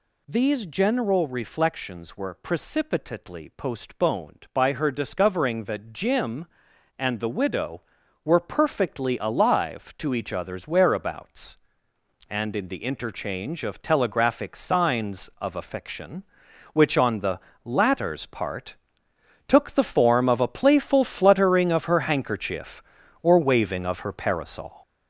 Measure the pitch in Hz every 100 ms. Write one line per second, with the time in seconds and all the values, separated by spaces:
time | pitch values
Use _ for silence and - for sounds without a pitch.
0 | _ _ - 190 269 285 185 165 196 247
1 | 214 190 147 127 110 - 160 - - 87
2 | 85 - 95 85 - 175 - 208 202 165
3 | - 113 - 87 73 - 139 117 - -
4 | 170 101 76 - - 135 131 127 147 139
5 | 139 - 208 185 131 113 107 107 113 110
6 | 226 269 123 120 170 _ _ _ _ -
7 | 131 113 113 151 277 120 80 82 _ _
8 | _ _ 151 170 - - 302 - 185 -
9 | 131 127 107 123 226 127 80 85 - -
10 | 151 123 110 95 87 92 110 175 175 101
11 | 87 76 - - - - _ _ _ _
12 | _ _ - 104 107 104 92 90 113 135
13 | 117 - 107 92 107 165 110 - - 156
14 | 120 117 117 - 101 - - 180 170 120
15 | 107 95 - _ 101 87 - 101 - -
16 | 78 160 - _ _ - - 151 151 156
17 | 123 110 95 90 - _ 120 131 233 277
18 | 95 78 - - 78 90 - - _ _
19 | _ _ _ _ - 285 285 - 262 -
20 | 120 120 127 120 123 - 269 294 - 277
21 | 254 - 190 196 196 180 180 165 - 170
22 | 135 143 - 104 - 82 - - _ _
23 | _ _ 165 175 135 123 101 92 90 90
24 | 104 - 113 87 73 - - - _ _